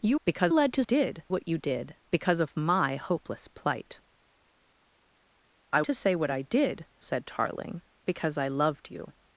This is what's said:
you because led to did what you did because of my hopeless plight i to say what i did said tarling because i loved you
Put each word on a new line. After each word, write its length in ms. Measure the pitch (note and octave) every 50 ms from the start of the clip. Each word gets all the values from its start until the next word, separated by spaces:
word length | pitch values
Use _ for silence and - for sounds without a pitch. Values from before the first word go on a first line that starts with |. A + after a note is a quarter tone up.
| -
you 140 | G#3 C4 D4+ _
because 280 | - - - F#3 F3
led 200 | E4 D#4 D4 C4+ -
to 100 | -
did 420 | B3 - B3 D4+ C#4 - - E3+ -
what 220 | _ F#3+ F3+ - -
you 100 | E3 D#3
did 380 | - D3 B2+ B2 C3 C#3 - _ _ _
because 280 | - E3 - - F3 E3
of 160 | D#3+ - _
my 400 | D3+ D3+ D#3+ F3+ F#3+ D3+ C3+ C3+
hopeless 540 | C#3 - - F3+ D#3+ _ - G#2 - - -
plight 500 | _ - - D3 C3 A2+ - _ - - _ _ _ _ _ _ _ _ _ _ _ _ _ _ _ _ _ _ _ _ _ _ _ _ _ _ _ _ _ _ _ _ _ _ -
i 100 | D3 D3+
to 100 | - C#4
say 220 | - - G3+ F#3
what 140 | E3 D#3 C#3
i 140 | C#3 C3+ C#3
did 420 | - - C4+ D4+ F#3 - - D#3+ _ _ _
said 260 | - - - B2+ -
tarling 560 | - - - A2+ - - - - - - E3+ _ _ _ _ _
because 320 | - F3+ - - D#3 D3+
i 100 | D3+ C#3
loved 440 | C#3 C3+ C#3 D3 D#3 C#3+ - - -
you 220 | - - - - - _ _ _ _